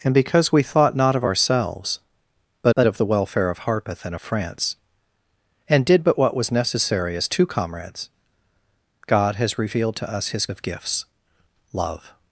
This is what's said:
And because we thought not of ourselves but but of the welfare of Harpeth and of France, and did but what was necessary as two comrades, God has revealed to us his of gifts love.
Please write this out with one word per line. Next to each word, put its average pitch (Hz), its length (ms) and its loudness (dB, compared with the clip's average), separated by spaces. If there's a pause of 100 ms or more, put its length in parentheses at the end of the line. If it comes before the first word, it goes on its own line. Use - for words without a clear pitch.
And 135 100 2
because 139 380 4
we 151 120 6
thought 143 320 2
not 131 200 2
of 127 80 -2
ourselves 95 760 -2 (640)
but 117 120 6
but 123 120 4
of 104 100 2
the 110 100 0
welfare 101 440 0
of 87 100 -6
Harpeth 107 460 -6
and 85 100 -6
of 85 60 -8
France, - 560 -6 (920)
and 139 160 4
did 180 200 4
but - 120 2
what 131 200 2
was 120 160 -2
necessary 104 640 -2
as 85 120 -4
two - 160 2
comrades, 85 680 -6 (960)
God 101 280 2
has 110 220 -2
revealed 113 380 -2
to 104 180 -10
us 98 140 -6
his - 220 -6
of 98 120 -10
gifts - 440 -8 (680)
love. 85 420 -6 (180)